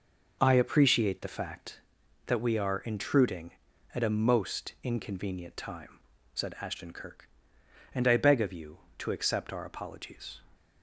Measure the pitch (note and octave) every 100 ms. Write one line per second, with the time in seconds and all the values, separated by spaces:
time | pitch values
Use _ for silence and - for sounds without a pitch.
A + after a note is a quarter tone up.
0 | _ _ _ _ C3 B2+ B2 D#3 C#3 -
1 | G#2 F#2+ - - E2+ E2 - - _ _
2 | _ _ - A#2+ A#2+ A2 G2 G2 A#2 G#2
3 | - C#3+ B2 F#2 E2 - _ _ _ C3
4 | A2+ G#2+ A2+ B2 F#2+ - - - B2+ A#2+
5 | - F#2 G2+ F#2 E2+ - - E2+ - -
6 | _ _ _ - F#2+ - G2 - E2+ -
7 | F2+ - - _ _ _ _ - - C3
8 | B2 A#2+ C#3+ C3 G2 F2+ D#2 D#2 - -
9 | - G2 - G#2 - F2+ F2 - F2 F2
10 | - - - - - - _ _